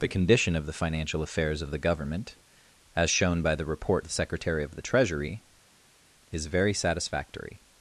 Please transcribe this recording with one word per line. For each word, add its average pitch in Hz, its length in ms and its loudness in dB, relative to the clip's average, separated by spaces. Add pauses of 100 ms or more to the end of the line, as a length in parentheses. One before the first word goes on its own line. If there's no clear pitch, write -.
The 80 160 0
condition 92 380 4
of 78 100 0
the 78 80 -8
financial 80 480 -2
affairs 78 400 0
of 76 80 -6
the 73 80 -4
Government, 78 580 -2 (600)
as 85 140 4
shown 87 320 2
by 78 140 2
the 76 100 -4
report 78 400 0
the 82 60 -14
Secretary 82 540 -2
of 73 120 -8
the - 60 -10
Treasury, 90 640 0 (880)
is 78 140 -4
very 92 280 2
satisfactory. - 880 -4 (180)